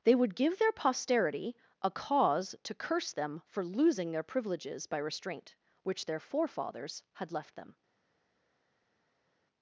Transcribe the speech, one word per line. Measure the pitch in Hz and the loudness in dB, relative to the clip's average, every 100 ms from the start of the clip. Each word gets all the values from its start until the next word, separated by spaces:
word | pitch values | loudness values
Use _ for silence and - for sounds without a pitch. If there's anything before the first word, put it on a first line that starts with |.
They | 226 | 6
would | 247 247 | 6 4
give | 180 285 381 | 4 0 4
their | 440 | 2
posterity | 440 262 254 - 247 165 143 190 - _ _ | 4 0 0 2 2 2 0 -6 -8 _ _
a | 190 | -4
cause | - - 277 185 151 190 - | -4 0 4 4 2 -2 -12
to | - | -14
curse | 214 - 330 - | -10 -2 -2 -2
them | - 151 156 _ | -6 -6 -8 _
for | - | -6
losing | 175 202 320 208 170 | -4 4 4 4 -2
their | 160 | -4
privileges | 160 262 214 175 143 180 - | -2 -4 -2 -6 -6 -10 -6
by | 151 | -4
restraint, | 151 - 190 143 - _ _ _ | -4 -6 -8 -10 -14 _ _ _
which | - 185 - | -6 -6 -4
their | 156 | -6
forefathers | - 285 320 - 147 117 135 - _ | -4 -2 -2 -2 -6 -8 -10 -12 _
had | - 170 | -10 -6
left | 160 147 - | -6 -8 -18
them." | 160 - _ _ _ _ _ _ _ _ _ _ _ _ _ _ _ _ _ _ | -18 -20 _ _ _ _ _ _ _ _ _ _ _ _ _ _ _ _ _ _